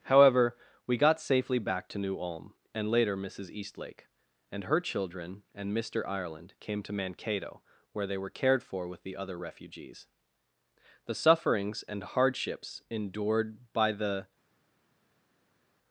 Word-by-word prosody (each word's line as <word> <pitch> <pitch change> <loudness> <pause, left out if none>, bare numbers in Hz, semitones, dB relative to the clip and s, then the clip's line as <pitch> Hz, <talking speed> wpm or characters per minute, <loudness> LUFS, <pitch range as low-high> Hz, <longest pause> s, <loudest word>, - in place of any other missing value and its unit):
However, 130 -3 +8 0.3
we 125 -1 +2
got 155 +4 +6
safely 130 -1 +2
back 95 -4 -2
to 100 - -6
New 95 -1 -2
Ulm 85 -3 -7 0.2
and 110 -1 -2
later 115 -3 +4
Missus 95 -1 -8
Eastlake 105 0 -10 0.4
and 100 -1 -6
her 155 +3 +4
children 95 - -5
and 100 0 -5
Mister 115 0 -2
Ireland 90 -2 -6
came 105 -1 -4
to 105 - -8
Mankato 100 +1 -4 0.3
where 100 -1 -2
they 100 0 -2
were 95 0 -5
cared 130 +2 +3
for 90 -2 -5
with 90 -1 -11
the 95 0 -8
other 95 -2 -6
refugees. 85 0 -11 1.0
The - - -3
sufferings 110 -11 +4
and 105 -2 -6
hardships 130 0 0
endured 110 +2 -2
by 110 -1 +4
the 100 -2 -3
105 Hz, 140 wpm, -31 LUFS, 95-120 Hz, 1.0 s, However